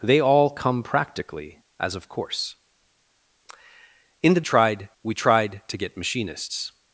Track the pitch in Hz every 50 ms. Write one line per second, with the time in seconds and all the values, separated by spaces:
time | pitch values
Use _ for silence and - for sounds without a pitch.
0 | - 107 135 151 143 131 139 143 143 143 143 - - 131 123 123 113 - - 147
1 | 147 - - - - - - 76 76 76 80 _ _ _ _ _ - 95 101 92
2 | - _ - - - - - - - - - _ _ _ _ _ _ _ _ _
3 | _ _ _ _ _ _ _ _ _ - - _ _ - _ _ - _ _ _
4 | _ _ _ _ - 160 185 175 160 - - 117 113 110 107 101 101 - _ _
5 | _ 113 110 - - 127 113 113 107 101 101 98 _ - - 98 98 87 _ 95
6 | 85 - - 127 110 87 78 - - - - - - - _ _ _ _